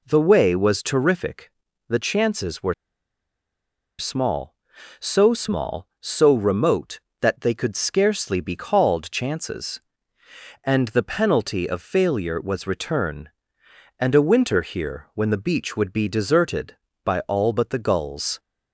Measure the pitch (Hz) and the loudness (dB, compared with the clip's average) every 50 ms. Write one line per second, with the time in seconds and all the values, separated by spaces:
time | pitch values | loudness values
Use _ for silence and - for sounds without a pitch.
0 | _ - 151 156 156 170 214 190 117 90 90 92 98 104 101 - - - 139 131 | _ 2 2 2 6 6 6 6 6 4 4 4 2 2 2 2 -2 -2 -2 0
1 | 127 170 185 175 - - - - - _ _ _ _ _ _ _ _ _ 113 120 | 2 2 0 0 -4 -10 -10 -12 -20 _ _ _ _ _ _ _ _ _ -2 -2
2 | - - - 202 220 220 208 - 101 87 78 - - 95 85 _ _ _ _ _ | -2 -2 -2 0 0 0 -2 -2 -4 -6 -6 -4 -2 -4 -4 _ _ _ _ _
3 | _ _ _ _ _ _ _ _ _ _ _ _ _ _ _ _ _ _ _ - | _ _ _ _ _ _ _ _ _ _ _ _ _ _ _ _ _ _ _ -8
4 | - - - 131 131 117 82 69 67 - _ _ _ _ _ - - - - _ | -8 -6 -2 -2 0 0 -2 -4 -6 -12 _ _ _ _ _ -20 -20 -20 -18 _
5 | - - - 190 202 226 240 - - - 202 80 67 - - 85 - _ _ _ | -4 0 4 4 4 4 4 2 0 0 -2 -4 -4 -6 -8 -10 -12 _ _ _
6 | - - - - 156 147 139 113 101 101 95 101 139 170 117 85 - _ - - | -4 -2 2 6 6 6 6 6 2 2 2 2 2 2 0 0 -2 _ -18 -18
7 | _ _ _ _ - 113 - _ - 120 113 - - 113 98 - - - - 190 | _ _ _ _ 0 0 0 _ -2 -2 -2 0 -4 -4 -2 -2 -4 0 0 2
8 | 196 208 208 - - - 101 92 82 90 87 - - - - 202 170 110 87 82 | 0 2 0 -2 -4 -2 -2 -4 -2 -4 -8 -8 -4 0 2 2 4 4 2 -2
9 | 78 - - - 120 135 156 160 - - - - - - - - _ _ _ _ | -4 -8 -8 -6 -6 -6 -6 -6 -6 -8 -8 -8 -8 -10 -10 -12 _ _ _ _
10 | _ _ _ _ _ _ - - - - - _ _ 135 135 131 127 110 - - | _ _ _ _ _ _ -20 -20 -20 -20 -20 _ _ 0 2 2 0 2 0 -2
11 | - - - - 220 214 165 120 104 - - 92 87 - - 90 - - - 190 | 0 0 -4 -2 0 2 2 0 0 -2 -4 -4 -4 -4 -6 -8 -8 -2 -2 0
12 | 185 180 147 107 87 82 82 80 - 92 98 90 - 98 92 _ - - 160 143 | 0 0 -2 -2 -4 -4 -4 -4 -4 -4 -6 -4 -4 -6 -6 _ -4 -4 -2 -2
13 | 98 80 73 71 80 - _ _ _ _ _ _ _ _ - - _ _ _ _ | -2 -4 -6 -10 -14 -16 _ _ _ _ _ _ _ _ -20 -20 _ _ _ _
14 | 127 131 131 147 147 156 214 254 247 - 107 90 85 - - 95 78 71 67 67 | -2 4 4 4 4 6 4 2 2 2 0 0 0 -2 -6 -6 -6 -6 -8 -12
15 | - _ _ 104 107 107 107 98 101 175 175 135 - - - 110 104 95 _ 110 | -16 _ _ -2 0 0 0 -2 0 -2 -2 -2 -4 -6 -4 -2 -4 -2 _ -2
16 | 107 101 90 110 104 - 147 170 170 - - 76 - - - _ _ _ _ _ | -2 0 -2 -2 0 2 2 2 2 0 -4 -6 -8 -8 -16 _ _ _ _ _
17 | _ - 92 90 - - 101 101 101 113 110 110 117 _ - 123 104 113 98 85 | _ -2 -2 -2 -2 -2 0 0 2 2 2 0 -2 _ -4 -4 0 0 0 0
18 | 76 71 69 - - - - - _ _ _ _ _ _ | 0 -4 -8 -6 -6 -6 -6 -8 _ _ _ _ _ _